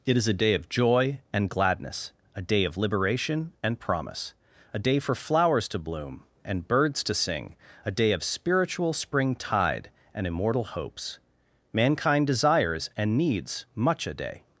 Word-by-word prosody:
It 130 -1 +3
is 115 -2 +2
a 110 - +4
day 110 +2 +4
of 85 - -4
joy 125 +4 +3
and 100 -1 +1
gladness, 95 -1 -1 0.2
a 100 - -7
day 100 +2 +2
of 90 -4 -2
liberation 110 - 0
and 115 +2 -1
promise, - - -4 0.4
a - - -3
day 130 +6 +3
for 140 -1 0
flowers 155 -1 +3
to - - -5
bloom 80 -5 -9 0.2
and 90 -4 -5
birds 140 +6 +3
to - - -1
sing, - - -2 0.3
a 105 - -2
day 110 +2 +3
of - - -1
spiritual 175 -2 +1
spring 135 -3 0
tide - - -1 0.2
and 105 -3 -5
immortal 110 +8 0
hopes. 100 - -8 0.5
Mankind 145 +5 +3
desires 135 - +3
and 105 +1 +1
needs 135 - -1
much - - +1
a - - -7
day. - - -8
115 Hz, 165 wpm, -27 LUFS, 100-140 Hz, 0.5 s, a